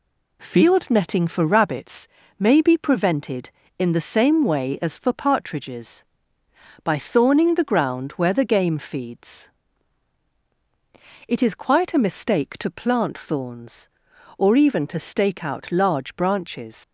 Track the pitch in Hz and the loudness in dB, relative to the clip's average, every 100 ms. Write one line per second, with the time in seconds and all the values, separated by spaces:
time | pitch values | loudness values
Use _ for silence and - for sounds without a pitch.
0 | _ _ _ _ - 185 339 370 - 226 | _ _ _ _ 0 4 6 4 2 0
1 | 170 190 170 - 160 208 196 127 - - | 2 0 0 0 2 2 2 -4 -10 -14
2 | - _ _ _ 202 294 320 330 - 240 | -14 _ _ _ 4 4 4 2 2 0
3 | 185 151 - 127 - _ _ - 180 165 | 2 0 -4 -10 -10 _ _ -2 0 0
4 | - 220 262 320 240 147 131 139 165 - | 0 2 4 4 2 0 -2 -4 -4 -4
5 | 254 - 277 277 - 147 135 123 113 - | -4 -2 0 0 -2 -10 -8 -12 -12 -16
6 | _ _ _ _ _ _ - - - 151 | _ _ _ _ _ _ -20 -8 -4 -4
7 | - 240 247 285 339 339 320 190 135 127 | 0 2 4 4 4 2 2 0 0 -4
8 | 135 - 175 196 254 208 180 151 - 139 | -8 -2 0 0 2 2 2 -2 -6 -8
9 | 120 120 - - - _ _ _ _ _ | -8 -14 -16 -16 -18 _ _ _ _ _
10 | _ _ _ _ _ _ _ _ _ _ | _ _ _ _ _ _ _ _ _ _
11 | - - - 240 233 - - 294 359 311 | -20 -20 -4 0 0 -2 0 2 2 0
12 | 202 - - 185 139 - 208 - 233 247 | 0 -2 -2 -2 -2 -6 -8 -4 -2 -2
13 | 180 - - 147 127 120 117 - - _ | -2 -6 -6 -6 -6 -12 -14 -16 -16 _
14 | _ _ - - 190 247 294 175 147 165 | _ _ -20 0 4 6 4 2 -2 -4
15 | - - 202 185 156 131 - 175 196 147 | -4 -2 -2 -2 -8 -8 -4 0 2 0
16 | 131 - 180 196 175 - 113 - - | -6 -4 -2 -2 -6 -12 -12 -12 -12